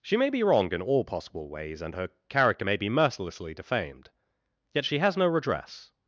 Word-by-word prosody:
She 210 - +1
may 270 +3 +3
be 270 -5 -1
wrong 105 - +4
in - - -2
all 135 -2 +2
possible 75 -7 -9
ways, 75 +2 -10
and 80 0 -8
her 90 -1 -5 0.2
character - - +3
may 100 +1 +1
be 100 0 -3
mercilessly 100 - 0
defamed; 65 -3 -5 0.6
yet 145 - 0
she 145 0 +1
has 200 +1 +3
no 185 -1 +5
redress. 165 -2 -3
105 Hz, 195 wpm, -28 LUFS, -, 0.6 s, no